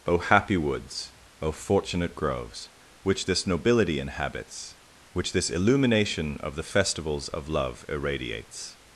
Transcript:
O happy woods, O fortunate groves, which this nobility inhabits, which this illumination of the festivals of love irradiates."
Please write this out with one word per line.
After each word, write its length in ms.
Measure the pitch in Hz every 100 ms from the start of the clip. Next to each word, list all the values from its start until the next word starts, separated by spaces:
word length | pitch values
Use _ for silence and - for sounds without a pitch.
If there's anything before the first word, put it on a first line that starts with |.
| -
O 100 | 87
happy 400 | - 101 - 92
woods, 540 | 73 64 65 - - - - -
O 80 | 78
fortunate 640 | 78 - 98 - 90 85
groves, 560 | - 78 62 58 - - - - -
which 240 | 95 95 -
this 180 | 113
nobility 540 | 101 82 117 120 90 71
inhabits, 760 | 67 - 67 62 52 - - - - - -
which 180 | 90 -
this 200 | 92 -
illumination 880 | 85 101 139 131 107 104 - 78 69
of 180 | 78
the 80 | 73
festivals 640 | - 101 92 - 78 73 67
of 200 | 85 71
love 380 | 78 65 60 -
irradiates." 880 | 76 71 69 62 55 - - - - -